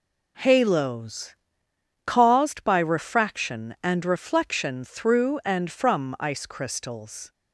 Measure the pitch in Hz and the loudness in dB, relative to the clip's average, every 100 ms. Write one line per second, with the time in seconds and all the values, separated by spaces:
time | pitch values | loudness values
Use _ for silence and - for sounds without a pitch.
0 | _ _ _ - 262 262 233 165 135 117 | _ _ _ -2 4 6 6 2 0 -6
1 | 113 - - _ _ _ _ _ _ _ | -10 -12 -14 _ _ _ _ _ _ _
2 | - 240 233 247 294 - - 185 160 160 | -2 4 6 6 2 -2 0 2 2 -2
3 | - 233 214 - - 117 113 - 180 180 | 0 0 0 -4 -8 -6 -10 -6 -2 -2
4 | 175 175 - 320 - - 151 127 131 - | 0 -2 0 -2 0 -4 -4 -6 -10 -4
5 | 226 240 254 285 - 185 175 - 254 180 | 2 2 2 -2 -4 -4 -4 -2 0 0
6 | 135 131 151 135 - - 131 - 131 117 | -4 -6 -6 -6 -10 -10 -8 -8 -10 -12
7 | 107 - - _ _ | -12 -16 -18 _ _